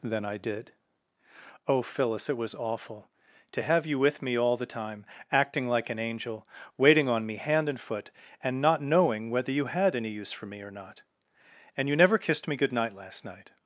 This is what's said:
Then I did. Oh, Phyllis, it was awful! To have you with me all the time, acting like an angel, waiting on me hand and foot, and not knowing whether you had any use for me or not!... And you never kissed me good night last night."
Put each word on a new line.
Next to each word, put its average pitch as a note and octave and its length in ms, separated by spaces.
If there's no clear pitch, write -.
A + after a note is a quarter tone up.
Then A2 240
I G#2 120
did. G#2+ 340
Oh, C3 140
Phyllis, A#2 480
it C#3 80
was A2+ 180
awful! A2+ 540
To B2+ 100
have D3+ 240
you D3 140
with C#3 220
me B2+ 160
all A#2+ 200
the B2 80
time, G#2+ 400
acting C#3 360
like A#2+ 220
an A2+ 100
angel, A2+ 480
waiting C#3+ 320
on A2+ 160
me A2 100
hand D3+ 340
and C3 100
foot, - 300
and C3 200
not D3+ 200
knowing C#3 480
whether B2+ 220
you C#3+ 140
had F3 300
any A2+ 140
use G#2 220
for - 140
me G2+ 160
or G2+ 100
not!... G2 300
And C#3 100
you C#3+ 80
never F3+ 220
kissed - 300
me D3+ 100
good C3 160
night A2+ 200
last F#2+ 300
night." F#2+ 280